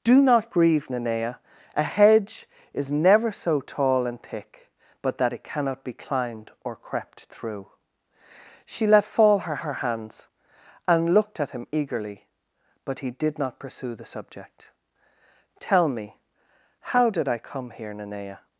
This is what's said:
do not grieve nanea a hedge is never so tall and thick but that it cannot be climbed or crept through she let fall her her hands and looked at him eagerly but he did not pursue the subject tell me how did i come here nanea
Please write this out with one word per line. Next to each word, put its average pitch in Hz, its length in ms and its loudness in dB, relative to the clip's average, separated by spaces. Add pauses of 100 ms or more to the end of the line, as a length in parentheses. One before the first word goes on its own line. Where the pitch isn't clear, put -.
do 254 180 6
not 247 280 4
grieve 165 400 2
nanea 120 520 -2 (360)
a 151 80 0
hedge 208 640 4 (260)
is 139 180 -4
never 196 400 4
so 160 280 -2
tall 131 480 0
and 120 140 -8
thick - 480 -14 (320)
but 131 160 -2
that 123 160 0
it 113 100 -12
cannot 139 400 -6
be 123 100 -8
climbed 120 580 -6 (120)
or 117 120 -8
crept - 500 -8
through 104 420 -10 (960)
she - 220 -4
let 208 180 6
fall 208 340 4
her 160 180 -6
her 143 180 -6
hands 113 540 -6 (580)
and 170 260 4
looked 208 280 2
at 143 100 -2
him 120 220 -10
eagerly 113 540 -6 (580)
but 135 160 -6
he 131 100 -6
did 151 280 -4
not 131 200 -4
pursue 123 360 -8
the 117 120 -14
subject - 640 -14 (880)
tell 180 300 2
me 110 280 -8 (640)
how 247 300 0
did 170 180 -4
i 120 100 -2
come 127 320 -10
here 107 220 -12
nanea 101 480 -10 (200)